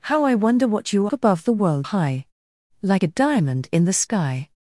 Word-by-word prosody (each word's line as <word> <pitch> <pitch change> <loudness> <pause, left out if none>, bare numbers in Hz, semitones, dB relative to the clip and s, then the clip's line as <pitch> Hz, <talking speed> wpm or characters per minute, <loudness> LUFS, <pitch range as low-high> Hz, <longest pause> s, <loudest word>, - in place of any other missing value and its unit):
How 300 +1 +1
I 270 -3 +3
wonder 240 +3 +2
what 210 -2 -3
you 200 0 +2
above 215 - +1
the 240 - +2
world 165 -10 -1
high, 145 -7 -3 0.6
Like 195 -1 +1
a 185 - +2
diamond 155 - 0
in 165 +1 +3
the 190 - 0
sky. 150 - -1
195 Hz, 190 wpm, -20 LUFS, 155-235 Hz, 0.6 s, I